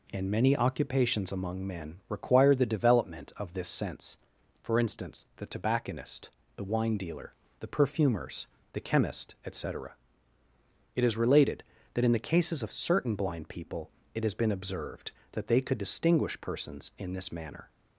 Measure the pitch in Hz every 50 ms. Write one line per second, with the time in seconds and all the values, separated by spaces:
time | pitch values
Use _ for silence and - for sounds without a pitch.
0 | _ - - 95 95 95 104 110 123 131 139 113 120 131 - - 143 - 135 135
1 | 127 - - 107 95 - 101 92 92 90 90 95 95 98 90 85 78 76 85 92
2 | _ _ 107 - - - 127 127 135 143 143 127 127 107 110 95 117 120 123 123
3 | - 90 85 90 - - - - 104 87 87 92 90 - - - 104 92 78 -
4 | - - - _ _ _ _ _ _ _ _ _ _ - 113 120 120 107 - -
5 | 95 85 - - - _ _ - 107 - - 98 92 107 117 117 - - 87 73
6 | - - - - - - _ _ _ _ _ - 104 95 107 110 113 113 110 101
7 | 98 82 80 71 - - _ _ _ _ _ _ - - - - 143 135 - -
8 | 151 135 110 85 67 - - - - _ _ _ _ _ - - - - - 147
9 | 113 78 - - - - - _ - - - - - 90 82 73 65 - - _
10 | _ _ _ _ _ _ _ _ _ _ _ _ _ _ _ _ _ _ _ 123
11 | 120 120 104 113 117 120 139 151 143 107 78 - - _ _ _ _ _ _ 120
12 | 120 120 120 113 - - 160 175 160 - - 135 117 101 - - - - 175 196
13 | - 123 104 95 101 95 85 82 80 _ - 85 85 - - 85 78 - _ _
14 | _ _ _ 117 110 107 95 - 113 110 104 92 92 92 95 85 76 67 62 -
15 | - - _ _ _ _ - 110 101 - 117 131 131 - 131 104 98 - - -
16 | - 165 170 151 107 85 - - - - 82 - - - 73 71 - - _ -
17 | 101 90 92 92 - - 85 85 80 76 - - - _ _ _ _ _ _